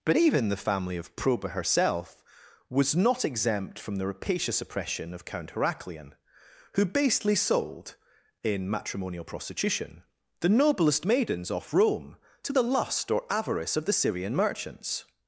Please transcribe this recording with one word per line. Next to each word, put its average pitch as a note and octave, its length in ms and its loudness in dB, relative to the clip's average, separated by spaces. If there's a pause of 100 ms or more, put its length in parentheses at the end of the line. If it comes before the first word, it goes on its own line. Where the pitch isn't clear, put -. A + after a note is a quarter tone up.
But E3 120 4
even G#3 320 4
the G2 80 0
family F#2 400 0
of - 180 -8
Proba A2+ 360 0
herself F2+ 720 0 (460)
was C3+ 260 2
not A3+ 300 4
exempt G#2+ 520 0
from G2+ 200 -4
the F#2+ 100 0
rapacious - 540 -2
oppression E2+ 520 -6
of F2 120 -10
Count E2 260 -8
Heraclian, F2+ 640 -4 (600)
who G3+ 100 4
basely G#3+ 500 2
sold, - 640 -2 (460)
in G2 260 0
matrimonial F#2 560 -4
prostitution, - 760 -6 (360)
the F3 100 2
noblest G#3 560 4
maidens F3 480 0
off F2+ 220 -4
Rome C#3+ 440 2 (260)
to - 100 -6
the C4 100 4
lust A#3+ 480 0
or G#2 180 2
avarice A#2 460 -2
of D#3 100 -2
the G3+ 80 0
Syrian G2+ 440 0
merchants. - 680 -4 (220)